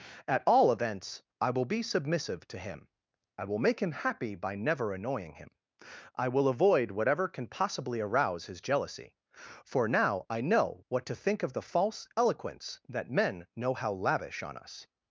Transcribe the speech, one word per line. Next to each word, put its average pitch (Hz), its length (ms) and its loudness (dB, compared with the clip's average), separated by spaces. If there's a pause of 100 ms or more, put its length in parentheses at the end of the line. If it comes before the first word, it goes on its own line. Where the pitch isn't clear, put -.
(260)
At 143 200 2
all 208 240 8
events 107 500 -4 (180)
I 123 120 2
will 127 140 2
be 214 180 -2
submissive 147 640 -2
to - 100 -10
him, 90 320 -10 (480)
I - 60 -6
will 101 160 -2
make 208 240 2
him 180 80 -2
happy 135 420 -4
by 98 220 -6
never 117 380 -2
annoying 95 400 -6
him, - 160 -16 (680)
I 123 120 0
will 135 200 4
avoid 131 420 4
whatever 123 380 2
can 135 180 -8
possibly 131 560 -4
arouse 104 460 2
his - 140 -10
jealousy; 98 540 -2 (480)
for 120 240 0
now 131 400 2
I 117 140 -2
know 120 480 2
what 127 160 0
to 131 100 -6
think 202 280 0
of 139 100 -4
the 110 80 -2
false - 460 -2 (100)
eloquence 185 600 -2 (100)
that 117 220 -4
men 127 340 0 (100)
know 123 200 0
how 117 180 -2
lavish 95 480 -2
on 73 160 -10
us. - 300 -16 (240)